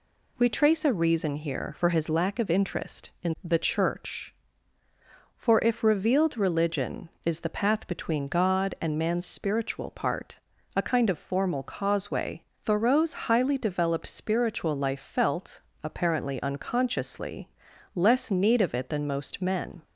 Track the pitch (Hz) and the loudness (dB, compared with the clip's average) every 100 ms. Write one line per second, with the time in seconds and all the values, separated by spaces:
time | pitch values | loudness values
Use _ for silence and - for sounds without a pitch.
0 | _ _ _ - 240 - 294 320 302 185 | _ _ _ 0 0 4 4 4 0 2
1 | 165 165 156 147 151 131 - - 170 170 | 2 2 0 -4 -4 -4 -6 0 2 2
2 | 151 160 185 - 208 190 190 - - - | 2 0 0 -2 0 2 2 -4 -6 -12
3 | - _ 170 160 165 165 - - 175 - | -14 _ -4 -4 0 0 0 0 0 -2
4 | - - - _ _ _ _ _ _ _ | -10 -12 -14 _ _ _ _ _ _ _
5 | _ - _ _ - 226 233 226 220 208 | _ -20 _ _ 4 4 4 2 2 4
6 | 208 269 311 240 190 165 165 156 110 73 | 4 4 2 2 0 2 2 0 -4 -4
7 | - _ 175 156 185 - 202 214 - - | -10 _ -2 -2 -4 -2 0 0 -2 -6
8 | - 151 139 175 185 190 196 - 165 151 | -2 -2 0 0 2 2 -2 -2 -2 0
9 | 165 175 175 - 196 214 226 - - - | 0 0 -2 -4 -2 -2 -4 -6 -8 -2
10 | 131 - - - _ _ _ - - 247 | -2 -2 -6 -18 _ _ _ -4 0 2
11 | 226 160 - 185 190 143 135 - 202 202 | 2 0 -2 0 0 -2 -6 -4 0 0
12 | - 226 - 175 _ _ - 208 233 294 | 0 -2 -2 -8 _ _ -2 2 4 2
13 | 320 - - 233 262 277 208 180 170 165 | 2 -4 0 2 2 0 0 0 0 0
14 | - - - 226 233 - 165 143 139 139 | -4 -6 -2 0 0 0 -2 0 -2 -2
15 | - - 180 151 - - _ _ 156 - | -4 0 2 0 -6 -20 _ _ -10 -2
16 | 175 156 139 135 139 139 - 240 254 - | 0 0 -2 -2 -2 -4 -2 0 0 -2
17 | 127 - 76 92 - _ - - - 180 | -6 -6 -8 -8 -12 _ -20 -20 -10 2
18 | 190 254 - 180 202 240 196 123 - 147 | 4 4 2 2 4 4 2 0 -4 -4
19 | 147 139 - - 185 190 117 165 _ | -2 -2 -4 -4 -2 -2 -4 -10 _